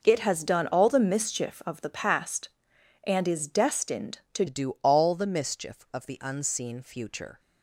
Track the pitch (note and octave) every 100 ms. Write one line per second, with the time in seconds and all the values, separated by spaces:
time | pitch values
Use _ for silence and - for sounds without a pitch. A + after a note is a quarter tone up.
0 | - A3+ A3 E3+ D#3 F3 E3 F3 A3 C4+
1 | G3 G#3+ A3 - D3 - - D#3 D#3 -
2 | G#3 D#3 - - - _ _ _ _ _
3 | - F#3 F3+ E3 D3 - C4 - - A2+
4 | G#2+ - _ - F3 C3 C3+ - C#3 D3
5 | E3 F3 G3+ F3 C3+ - - - _ B2+
6 | - C3+ C3+ C#3 D3 - A#2+ A#2+ - B2
7 | A2 - - - _ _